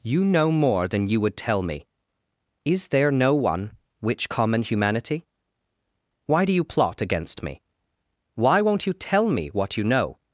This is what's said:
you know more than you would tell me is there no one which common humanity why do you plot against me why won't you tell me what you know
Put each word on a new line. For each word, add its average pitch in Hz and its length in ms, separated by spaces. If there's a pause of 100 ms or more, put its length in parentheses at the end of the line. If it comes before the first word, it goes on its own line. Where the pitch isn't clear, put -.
you 151 220
know 160 260
more 123 360
than 101 200
you 107 140
would 104 160
tell 107 240
me 80 240 (800)
is 185 220
there 143 240
no 135 240
one 104 360 (280)
which - 320
common 113 340
humanity 110 600 (1000)
why 165 180
do 190 80
you 175 100
plot 123 400
against 90 400
me 71 200 (760)
why 139 260
won't 208 240
you 190 80
tell 214 360
me 90 200
what 98 300
you 107 80
know 107 340 (160)